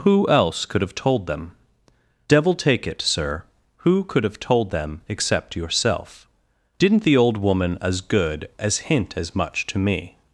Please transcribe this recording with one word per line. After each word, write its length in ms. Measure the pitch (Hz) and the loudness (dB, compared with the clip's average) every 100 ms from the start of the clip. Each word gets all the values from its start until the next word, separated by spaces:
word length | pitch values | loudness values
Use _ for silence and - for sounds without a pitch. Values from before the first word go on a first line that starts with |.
Who 240 | 202 196 160 | 4 4 4
else 360 | 143 87 - | 2 2 -2
could 160 | - 101 | -4 -4
have 140 | 92 | -4
told 320 | - 135 127 82 | -2 -2 -2 -4
them? 240 | 76 82 _ _ _ _ _ _ _ - | -10 -10 _ _ _ _ _ _ _ 2
Devil 280 | 147 165 | 4 4
take 320 | 175 151 120 90 | 0 0 0 -4
it, 160 | - | -6
sir, 400 | - - 73 78 - _ _ _ | -6 -4 -4 -8 -12 _ _ _
who 180 | 170 190 | 0 0
could 200 | 185 135 | 0 -2
have 160 | 107 - | -2 -6
told 320 | - 123 104 | 0 0 0
them 300 | 82 76 78 - | -6 -6 -10 -10
except 480 | 107 - 92 - - | -8 -2 -2 -2 -10
yourself? 720 | 80 - 117 90 - - _ _ _ _ _ _ | -4 -2 0 -2 -6 -20 _ _ _ _ _ _
Didn't 260 | 190 214 | 4 4
the 140 | 165 135 | 4 4
old 180 | 120 110 | 4 2
woman 420 | 98 92 90 87 | 0 2 0 -2
as 180 | 90 92 | -4 -4
good 480 | - 107 82 78 - - | -2 0 0 -4 -12 -6
as 300 | 107 - - | -4 -4 -2
hint 300 | 151 92 - | -2 0 -6
as 180 | 85 98 | -6 -4
much 300 | 85 - - | -4 -6 -6
to 120 | 101 | -2
me?" 400 | 98 90 87 _ _ | 0 -2 -6 _ _